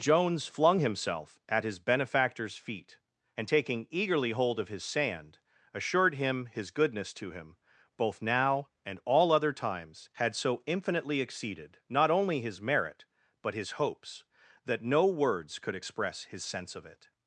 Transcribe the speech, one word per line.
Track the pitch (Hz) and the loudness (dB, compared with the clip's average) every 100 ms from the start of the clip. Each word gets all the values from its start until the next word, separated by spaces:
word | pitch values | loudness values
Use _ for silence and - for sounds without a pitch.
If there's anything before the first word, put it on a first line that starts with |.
Jones | 127 160 180 170 - | 6 6 6 0 -4
flung | - 160 190 | 4 6 6
himself | 135 98 - 82 76 _ - | 2 0 -2 -4 -6 _ -2
at | 110 | 0
his | 110 90 | 0 -4
benefactor's | - 127 131 139 127 - 107 - | 2 2 2 2 2 -2 -8 -8
feet, | - 98 - - _ _ _ - | -10 -10 -12 -20 _ _ _ -10
and | 110 | 2
taking | 151 135 117 113 | 2 2 -4 -4
eagerly | 165 202 160 120 | -4 0 0 0
hold | 110 123 110 | 0 0 0
of | 101 | -4
his | 98 | -6
sand, | - 147 139 85 76 - _ _ _ | -4 -2 -2 -4 -12 -20 _ _ _
assured | 104 - 180 185 | -8 0 4 2
him | 139 135 131 123 | 2 -2 -2 -4
his | 117 98 | -8 -6
goodness | - 151 107 92 | 0 0 0 -8
to | - 98 | -10 -12
him, | 85 78 76 _ _ _ - | -12 -16 -20 _ _ _ -2
both | 113 - | -2 0
now | 110 123 135 139 139 _ 101 | 0 2 2 0 -4 _ -12
and | 95 | -10
all | - 139 175 | 2 4 6
other | 156 151 | 4 2
times, | 135 117 90 80 78 - | -2 -4 -4 -10 -18 -20
had | - 117 - | -2 -2 0
so | 135 120 - | -2 -2 -2
infinitely | 180 180 175 139 143 | -2 0 -2 -2 -2
exceeded | 127 - 113 85 76 _ _ | -2 -6 -8 -8 -14 _ _
not | 127 151 | 2 4
only | 175 196 151 | 4 2 0
his | 117 90 | -4 -6
merit | 107 139 80 - - _ _ _ | 0 0 0 -8 -20 _ _ _
but | 110 | -6
his | 104 95 | -4 -6
hopes, | - 139 - - - _ _ _ _ | -2 -2 -2 -14 -18 _ _ _ _
that | - 113 | -4 -4
no | 117 143 | 2 4
words | 190 170 139 92 76 - | 4 2 0 0 -4 -8
could | - | -6
express | 95 - - 98 - - | -6 -8 -2 -2 -4 -12
his | 98 | -10
sense | - 92 90 92 | -8 -8 -10 -14
of | 80 | -16
it. | 82 _ _ | -20 _ _